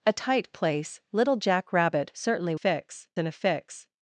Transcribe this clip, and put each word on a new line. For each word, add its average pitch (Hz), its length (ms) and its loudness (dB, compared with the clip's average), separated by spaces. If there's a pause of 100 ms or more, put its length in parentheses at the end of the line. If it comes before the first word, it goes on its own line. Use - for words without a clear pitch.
A 214 100 4
TIGHT 254 380 -2
PLACE 156 480 -2 (120)
Little 247 240 2
Jack 190 360 0
Rabbit 165 440 2
certainly 170 400 -2
fix - 640 -4
in 165 100 -2
a 160 60 -6
fix. - 560 -4 (160)